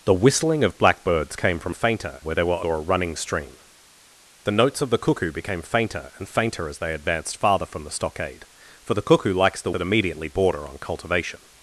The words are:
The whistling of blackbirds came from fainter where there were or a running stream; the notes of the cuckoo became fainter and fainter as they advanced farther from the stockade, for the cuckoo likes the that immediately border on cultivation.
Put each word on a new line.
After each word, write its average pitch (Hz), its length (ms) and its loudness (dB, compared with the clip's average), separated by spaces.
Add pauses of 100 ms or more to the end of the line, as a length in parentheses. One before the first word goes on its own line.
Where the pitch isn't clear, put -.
The 98 100 6
whistling 139 480 4
of 92 160 0
blackbirds 87 560 2
came 87 240 0
from 85 160 -6
fainter 104 520 -2
where 80 100 -6
there 85 140 2
were 87 200 0
or 82 120 0
a 78 100 -6
running 90 280 0
stream; 76 440 -8 (840)
the 104 80 -2
notes 117 300 2
of 135 100 -2
the 113 80 4
cuckoo 101 320 0
became 82 320 -6
fainter 110 560 -2
and 98 80 -8
fainter 113 400 -2
as 73 120 -10
they 82 140 -4
advanced 80 440 -4
farther 95 280 2
from 80 200 -10
the 73 100 -12
stockade, 78 500 -6 (380)
for - 100 -4
the 101 100 -2
cuckoo 156 300 4
likes 92 280 2
the 92 100 -4
that 87 140 -2
immediately 87 440 0
border 78 400 0
on 71 120 -16
cultivation. 87 600 -4 (240)